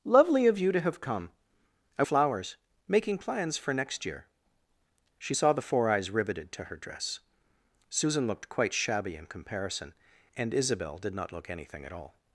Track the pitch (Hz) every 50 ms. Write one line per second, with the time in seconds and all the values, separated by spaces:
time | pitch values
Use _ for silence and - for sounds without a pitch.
0 | _ - 226 262 311 359 294 262 247 233 214 196 185 190 202 175 160 180 151 -
1 | - 143 113 95 87 82 _ _ _ _ _ _ _ _ _ _ _ _ _ -
2 | 139 - 151 139 147 143 120 95 92 - - _ _ _ _ _ _ - 190 220
3 | 214 214 202 180 - - 262 226 175 160 143 - - - 135 131 135 - - -
4 | - 90 73 67 - _ _ _ _ _ _ _ _ _ _ _ _ _ _ _
5 | _ _ _ _ - - 143 - 156 151 151 131 - - 147 123 117 110 107 101
6 | 95 90 101 113 104 98 98 82 76 - - - 90 - 85 76 - - - -
7 | - - - - _ _ _ _ _ _ _ _ _ _ _ _ _ _ - -
8 | - 151 151 151 127 110 98 - - _ - - 117 98 - - - - 113 104
9 | 98 98 82 78 80 - - 90 76 - 110 98 98 92 - - 78 71 - _
10 | _ _ _ _ _ _ _ - 120 113 - 139 131 135 120 92 87 76 73 85
11 | 98 104 95 98 90 - - 82 80 - 90 85 82 - - 76 69 69 82 87
12 | 76 - _ _ _ _